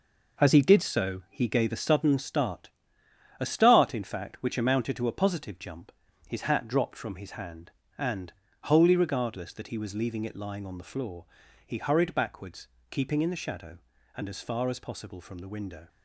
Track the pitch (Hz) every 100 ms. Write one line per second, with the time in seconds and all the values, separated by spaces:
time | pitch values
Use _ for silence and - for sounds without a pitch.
0 | _ _ _ - 143 151 139 196 - -
1 | 95 92 - - 117 120 113 113 - 147
2 | 151 139 - 151 117 87 - _ _ _
3 | _ _ _ - 127 - 226 220 135 117
4 | 101 98 98 - 127 127 123 135 123 120
5 | 120 - 196 175 - 95 - 82 90 _
6 | _ _ _ 113 - 143 117 131 120 -
7 | 113 90 98 - 92 82 85 _ _ -
8 | 135 101 90 _ _ _ - 156 170 180
9 | 170 131 120 110 85 - - 113 107 104
10 | 117 110 110 - 101 101 98 92 - 135
11 | 117 87 - _ - _ _ 113 - 156
12 | 170 139 117 - 95 - - _ _ -
13 | 131 147 165 180 - 90 82 85 _ _
14 | _ - 101 98 - 117 127 123 - -
15 | 98 92 - 90 95 107 98 82 85 _